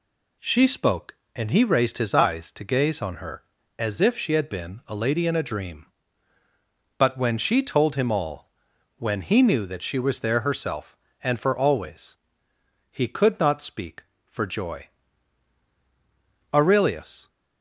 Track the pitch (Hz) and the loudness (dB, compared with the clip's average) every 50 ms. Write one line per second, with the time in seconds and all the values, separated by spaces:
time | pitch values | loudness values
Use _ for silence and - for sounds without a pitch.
0 | _ _ _ _ _ _ _ _ - - - 240 262 254 - - - 117 95 85 | _ _ _ _ _ _ _ _ -6 0 4 4 4 4 2 2 2 0 0 0
1 | - - - _ _ _ _ - 113 107 120 208 247 220 170 123 120 113 - - | -6 -14 -20 _ _ _ _ -6 -4 2 4 2 4 4 4 2 2 2 0 -2
2 | 117 104 - 143 117 92 82 82 - - _ - 101 95 127 131 143 156 151 - | -2 2 2 2 2 2 0 -6 -10 -14 _ -14 -6 -2 0 0 0 0 -2 -4
3 | 117 95 87 - - 82 69 - _ _ _ _ _ _ _ - 117 110 104 90 | -4 -6 -6 -8 -10 -12 -12 -12 _ _ _ _ _ _ _ -6 -4 -4 0 2
4 | 175 240 233 - - - 156 156 147 151 - 90 85 87 95 120 _ - 107 104 | 2 2 0 -2 -4 0 0 0 0 -2 -6 -6 -6 -8 -12 -14 _ -10 -6 -2
5 | 113 127 147 170 170 170 165 165 147 - 113 101 95 87 80 76 78 _ _ _ | -2 0 0 0 0 0 -2 -2 -2 -2 -4 -6 -4 -6 -10 -14 -18 _ _ _
6 | _ _ _ _ _ _ _ _ _ _ _ _ _ _ _ _ _ _ _ _ | _ _ _ _ _ _ _ _ _ _ _ _ _ _ _ _ _ _ _ _
7 | 135 127 - 127 127 120 113 110 - - 226 269 269 - - 151 151 156 - 139 | 2 2 2 0 0 0 0 0 0 0 0 0 0 2 2 2 2 2 0 -2
8 | 127 120 110 98 85 80 73 - _ _ _ _ _ _ _ _ _ _ _ _ | -2 0 -2 -2 -2 -6 -8 -12 _ _ _ _ _ _ _ _ _ _ _ _
9 | 120 110 104 98 87 - 202 247 262 226 160 117 101 87 92 90 - - - 131 | -2 -2 -2 -2 -2 2 4 4 6 6 4 2 -2 -4 -8 -8 -8 -4 -4 -2
10 | 123 135 127 - - 113 113 117 110 139 135 - - 95 82 73 - - _ _ | 0 0 -2 0 0 0 0 0 0 0 -4 -2 -4 -4 -4 -6 -10 -14 _ _
11 | _ _ _ _ - 127 123 113 - 135 127 - 135 147 143 113 90 78 85 - | _ _ _ _ -4 -4 -4 0 0 -2 0 2 2 2 2 2 -2 -8 -12 -14
12 | - - - _ _ _ _ _ _ _ _ _ _ _ _ _ _ _ _ - | -16 -16 -16 _ _ _ _ _ _ _ _ _ _ _ _ _ _ _ _ -4
13 | 127 113 _ - 202 220 190 - 170 147 147 139 - - _ - 92 82 - - | -4 -4 _ 2 2 2 4 2 0 0 0 0 -6 -8 _ -8 -10 -10 -12 -18
14 | _ _ _ _ _ _ _ - 107 92 - 107 95 85 80 69 - _ _ _ | _ _ _ _ _ _ _ -4 -4 -4 -4 -6 -6 -6 -8 -10 -12 _ _ _
15 | _ _ _ _ _ _ _ _ _ _ _ _ _ _ _ _ _ _ _ _ | _ _ _ _ _ _ _ _ _ _ _ _ _ _ _ _ _ _ _ _
16 | _ _ _ _ _ _ _ _ _ _ - 147 147 170 202 208 196 135 87 78 | _ _ _ _ _ _ _ _ _ _ 2 4 4 6 4 4 4 2 0 -4
17 | - - - - - _ _ _ _ _ _ _ | -8 -8 -8 -10 -10 _ _ _ _ _ _ _